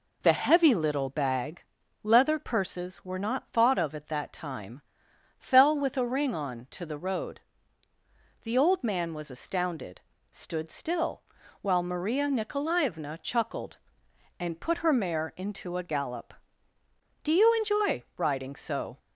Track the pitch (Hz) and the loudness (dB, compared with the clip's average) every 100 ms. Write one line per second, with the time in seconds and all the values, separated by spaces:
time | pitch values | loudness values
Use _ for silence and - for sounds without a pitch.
0 | _ _ 170 151 226 330 330 196 151 143 | _ _ 2 2 4 6 6 4 2 0
1 | 135 151 135 131 131 170 _ _ _ _ | -2 -2 0 0 -2 -10 _ _ _ _
2 | 214 233 269 302 - 220 185 180 180 - | 4 6 6 -2 -2 -2 -2 -4 -8 -8
3 | 185 185 202 262 _ - 240 233 156 151 | -8 -4 -2 -4 _ 2 4 4 0 -2
4 | - 151 - - 151 127 98 131 _ _ | -4 -4 -4 -8 -8 -6 -8 -14 _ _
5 | _ _ _ _ - 262 285 302 277 262 | _ _ _ _ 4 6 6 2 -2 -2
6 | 247 262 285 175 139 120 123 - 156 147 | -2 -2 -2 -2 -6 -8 -12 -10 -8 -6
7 | 180 185 120 - _ _ _ _ _ _ | -2 -2 -4 -10 _ _ _ _ _ _
8 | _ _ _ _ 220 240 311 381 226 185 | _ _ _ _ -2 2 4 2 0 0
9 | 170 156 151 127 - 185 180 160 104 - | -2 -4 -8 -12 -4 -2 -2 -4 -10 -12
10 | _ _ _ - - 160 165 - - 349 | _ _ _ -20 -6 -6 -6 -8 -2 0
11 | 139 - _ _ - _ 196 180 180 180 | 0 -4 _ _ -20 _ 0 0 0 -2
12 | 190 262 285 262 214 285 302 349 285 165 | 0 0 0 0 -2 -4 0 0 0 -2
13 | 147 160 - 240 220 143 101 - _ _ | -8 -8 -2 -2 0 -6 -8 -12 _ _
14 | _ _ _ _ 175 165 - 339 339 262 | _ _ _ _ -6 -4 -4 0 2 2
15 | 185 160 160 - 196 196 185 180 175 147 | 0 -2 -4 -6 -8 -6 -6 -6 -2 -2
16 | 135 120 - - _ _ _ _ _ _ | -2 -6 -10 -20 _ _ _ _ _ _
17 | _ _ - 330 453 453 427 415 415 131 | _ _ 0 4 6 4 0 0 0 -2
18 | - - 160 135 131 139 - 147 104 127 | -6 -2 -2 0 -4 -10 -4 -4 -4 -10
19 | _ | _